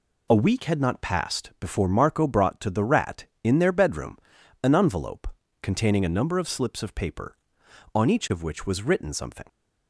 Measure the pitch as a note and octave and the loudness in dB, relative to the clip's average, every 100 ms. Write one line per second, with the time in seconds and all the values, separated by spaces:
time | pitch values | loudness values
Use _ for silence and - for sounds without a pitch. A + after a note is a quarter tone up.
0 | _ _ _ A2 D3+ B3+ - D#3+ B2+ - | _ _ _ 4 4 0 -2 0 0 -2
1 | - F#2 - - - _ F#2+ - F#2+ G2+ | -4 -4 -4 -8 -10 _ -6 -2 2 4
2 | D3+ - D#3 G#2 F#2+ - G#2 F#2 G#2 C#3+ | 2 2 0 2 2 0 -6 -2 2 0
3 | - - - _ A2+ C#3+ F3+ F3+ F#3 D#2 | 0 -12 -20 _ 2 4 4 4 2 0
4 | C2 - _ _ _ _ C3 D#3 F#3 F#2 | -10 -14 _ _ _ _ 2 4 4 0
5 | A#1+ - - - _ _ - F#2 A2 G2+ | -6 -10 -12 -12 _ _ -6 0 2 2
6 | F2+ F2 D3+ F3+ E3+ - B2 - G#2+ - | 2 0 0 -2 -4 -4 -4 -4 -8 -6
7 | F2 - - _ _ _ _ - - G#2+ | -6 -8 -14 _ _ _ _ -20 -4 0
8 | A#2+ A#3 - F2 E2 - - F#2+ A2 F#3+ | 2 0 -2 -4 -4 -6 -4 -4 -2 -2
9 | D2+ C#2+ B1 - - _ _ _ | -2 -8 -10 -14 -20 _ _ _